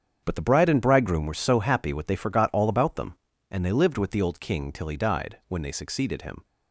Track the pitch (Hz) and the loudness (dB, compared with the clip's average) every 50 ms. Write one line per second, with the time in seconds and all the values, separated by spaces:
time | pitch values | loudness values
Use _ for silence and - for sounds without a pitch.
0 | _ _ _ _ _ 87 - - 80 113 127 151 180 175 156 127 - 127 135 135 | _ _ _ _ _ -6 -4 -2 2 4 4 4 6 4 4 4 6 6 6 6
1 | 123 92 87 80 76 78 76 - - - 127 113 98 135 135 - - 76 71 76 | 6 4 0 0 0 -2 -4 -2 0 2 2 2 4 2 0 0 0 -4 -4 -4
2 | 76 - 98 - - 107 98 117 110 - - 104 104 110 101 123 135 160 - - | -2 -4 -4 -2 -4 -2 2 2 2 2 2 2 2 2 2 2 0 0 -2 -6
3 | 60 98 87 _ _ _ _ _ _ _ - 98 87 90 101 131 175 180 135 107 | -8 -8 -12 _ _ _ _ _ _ _ -4 -2 -2 0 2 2 2 2 2 0
4 | 101 92 - 104 95 87 82 - - - 101 76 69 71 71 - 82 78 76 69 | -4 -2 0 0 0 -2 -2 -6 -6 -4 -4 -4 -4 -6 -8 -8 -8 -8 -4 -2
5 | 107 110 95 71 - - - - _ _ 92 87 73 71 - - 73 - - - | -2 -2 -2 -2 -4 -8 -14 -18 _ _ -6 -4 -4 -6 -8 -10 -10 -8 -4 -4
6 | 135 107 80 73 - 76 - 82 _ _ _ _ _ _ | -4 -4 -4 -6 -8 -12 -12 -14 _ _ _ _ _ _